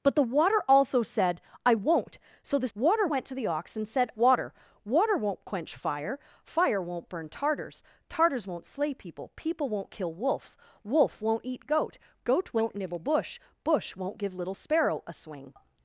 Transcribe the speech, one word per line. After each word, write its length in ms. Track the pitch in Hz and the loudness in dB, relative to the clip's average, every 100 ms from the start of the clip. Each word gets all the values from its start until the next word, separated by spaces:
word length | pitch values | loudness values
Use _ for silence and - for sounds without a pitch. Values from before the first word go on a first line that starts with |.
But 120 | 277 | 4
the 80 | 302 | 2
water 400 | 240 269 349 427 - | 2 4 4 2 4
also 360 | 277 277 247 | 4 4 0
said," 380 | 226 - 180 175 _ - | 0 0 0 0 _ -2
I 100 | 247 | 2
won't!" 460 | 220 214 311 - - _ _ | 2 4 2 0 -16 _ _
So 140 | - 277 | -2 -2
the 120 | 208 | -2
water 320 | 202 269 440 359 | 0 2 2 2
went 160 | 277 | 0
to 100 | - | -4
the 100 | 262 | -4
ox 320 | 214 160 - 220 | -2 -2 -4 -6
and 100 | 214 | -2
said," 220 | 269 247 214 | 0 -2 2
Water, 380 | 240 254 131 _ _ _ | 4 4 0 _ _ _
water 320 | 196 269 440 320 | 0 2 4 2
won't 280 | 208 180 | 0 -4
quench 300 | - 190 170 | -6 -6 -6
fire, 440 | - 165 147 156 277 - _ | -6 -4 -4 -4 -8 -12 _
fire 380 | - - 349 208 | -4 0 2 2
won't 280 | 175 175 - | -2 -8 -8
burn 200 | 170 156 | -10 -8
Tartars, 540 | - 285 254 147 - _ _ _ | -2 -2 -2 -6 -12 _ _ _
Tartars 380 | - 330 262 190 | 2 2 2 -6
won't 180 | 175 | -10
slay 300 | - - 294 | -10 -4 -4
people, 380 | 269 185 - 127 | -4 -12 -12 -14
people 340 | - 320 339 277 | -6 -6 -2 -2
won't 220 | 208 196 | -2 -6
kill 240 | - 175 | -6 -6
wolf, 420 | 165 254 190 - _ - _ | -2 -2 -2 -6 _ -20 _
wolf 380 | 202 294 226 - | 0 2 2 2
won't 240 | 220 220 | -2 -2
eat 220 | 254 254 - | -4 -10 -2
goat, 320 | 302 220 - _ _ | 0 0 -6 _ _
goat 300 | - 294 - | 0 0 0
won't 200 | 226 226 | -2 -2
nibble 240 | 202 185 170 | -4 -6 -4
bush, 400 | 175 302 - - _ _ | 0 0 0 -14 _ _
bush 320 | - 320 - | 0 0 0
won't 220 | 175 185 - | -6 -6 -4
give 160 | 196 | -6
little 220 | 185 180 | -4 -6
sparrow 480 | 190 - 320 240 156 | -6 -2 2 2 -2
a 80 | - | -6
swing." 400 | - 160 147 135 - _ _ | -12 -12 -12 -14 -20 _ _